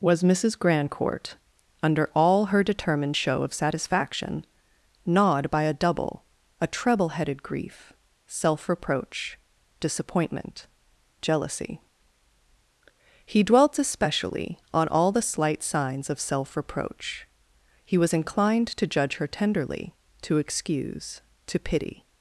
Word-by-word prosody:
Was 175 -1 +4
Missus 185 +5 +4
Grandcourt, 150 -5 0 0.5
under 155 -1 +3
all 185 +7 +6
her 200 0 +4
determined 150 -8 -1
show - - +1
of - - -4
satisfaction, 160 +4 -1 0.6
gnawed 175 -5 +4
by 155 0 +2
a 155 0 +2
double, 175 +4 -1 0.4
a - - +2
treble 230 -9 +2
headed 150 -4 -4
grief, - - -9 0.3
self 160 +3 -1
reproach, 175 -1 -3 0.4
disappointment, - - -3 0.5
jealousy? - - -2 1.4
He 210 -2 +4
dwelt 270 +8 +7
especially 180 - -1 0.2
on 160 0 +3
all 165 +5 +4
the 240 - +2
slight 155 -7 0
signs 135 -2 -2
of 145 - -3
self 135 0 -3
reproach: 150 - -6 0.6
he 185 - +1
was 170 0 +3
inclined 210 +8 +2
to 205 - -1
judge 140 -4 0
her 150 - -3
tenderly, 205 -1 -2 0.3
to 160 - 0
excuse, 150 - -3 0.3
to - - -1
pity. - - -4
170 Hz, 120 wpm, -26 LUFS, 150-200 Hz, 1.4 s, dwelt